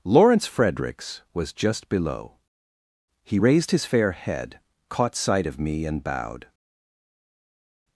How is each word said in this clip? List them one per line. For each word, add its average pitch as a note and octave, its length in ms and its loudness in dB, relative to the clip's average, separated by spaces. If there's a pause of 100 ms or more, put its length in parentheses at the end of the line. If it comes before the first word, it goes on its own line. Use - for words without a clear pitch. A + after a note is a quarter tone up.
Lawrence G#3 440 6
Fredericks C#2 720 -4 (100)
was E2 220 -6
just - 340 -4
below. C#2 500 -4 (840)
He - 140 -4
raised C3 380 4
his E3+ 120 0
fair A2 300 0
head, C2 480 -10 (300)
caught A#2+ 260 -2
sight G2 300 0
of C2+ 120 -6
me D#2 280 -4
and D2+ 180 -4
bowed. B1 440 -8 (1500)